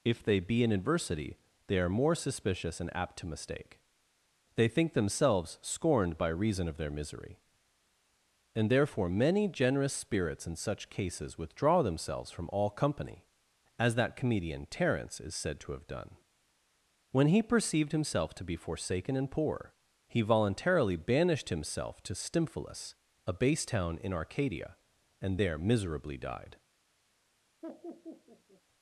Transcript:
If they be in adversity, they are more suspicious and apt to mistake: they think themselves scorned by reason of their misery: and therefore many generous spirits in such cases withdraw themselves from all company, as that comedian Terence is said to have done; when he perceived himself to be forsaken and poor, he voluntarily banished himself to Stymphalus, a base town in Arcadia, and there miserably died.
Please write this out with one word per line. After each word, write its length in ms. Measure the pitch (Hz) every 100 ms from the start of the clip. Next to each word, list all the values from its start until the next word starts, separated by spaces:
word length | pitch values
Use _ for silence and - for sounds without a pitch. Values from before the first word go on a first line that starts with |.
If 200 | 117 117
they 160 | - 101
be 240 | 87 117
in 80 | 117
adversity, 680 | 101 104 165 - 78 69 - _ _ -
they 100 | 95
are 120 | 87
more 260 | 104 147
suspicious 640 | 170 143 - 104 92 85 -
and 160 | 87
apt 220 | 85 90 -
to 80 | 90
mistake: 540 | 73 - - - - _ _ _ _ _ _ _
they 120 | - 113
think 260 | - 165
themselves 680 | 139 101 - 143 98 82 -
scorned 560 | - - 165 131 90 80
by 120 | 85
reason 380 | 82 110 95 85
of 100 | 76
their 120 | 76
misery: 500 | 73 76 - - - _ _ _ _ _ _ _ _ _ _ _
and 160 | 117 107
therefore 400 | 131 143 - 87
many 360 | 95 143 196 208
generous 460 | - 127 139 139
spirits 540 | - - 101 85 69 -
in 80 |
such 340 | 82 - 98 -
cases 480 | - 92 - 67 -
withdraw 460 | 80 - 143 175
themselves 480 | 117 80 - 65 -
from 180 | - 85
all 200 | 98 104
company, 560 | - 143 143 139 - _ _ _ _ _ -
as 160 | 120
that 220 | 117 113
comedian 500 | - 123 107 82 69
Terence 560 | 73 - 170 82 57 -
is 140 | 64
said 240 | - 80 71
to 120 | -
have 120 | 67
done; 320 | - 65 50 - _ _ _ _ _ _ _ _ _
when 160 | 131 151
he 160 | 208
perceived 480 | 220 233 - 156 151
himself 420 | 156 147 101 80
to 100 | -
be 120 | 87
forsaken 600 | 82 - 80 - 92 -
and 140 | 135 139
poor, 460 | - 151 78 - _ _ _ _
he 160 | 120
voluntarily 720 | 107 110 104 95 180 185 107
banished 540 | 87 78 131 180 143 -
himself 520 | 82 - - 58 -
to 140 | -
Stymphalus, 800 | - - 165 160 - - - - - _ _ -
a 60 |
base 340 | 90 127 151 -
town 320 | 107 85 85
in 140 | 98
Arcadia, 640 | 87 80 - 139 76 - - _ _ _ _
and 160 | 98 92
there 220 | 95 76
miserably 580 | 92 120 95 73 73 67
died. 420 | 64 52 - - _ _ _ _ _ _ _ _ _ _ 320 - 349 - 330 - _ - _ 190 _ _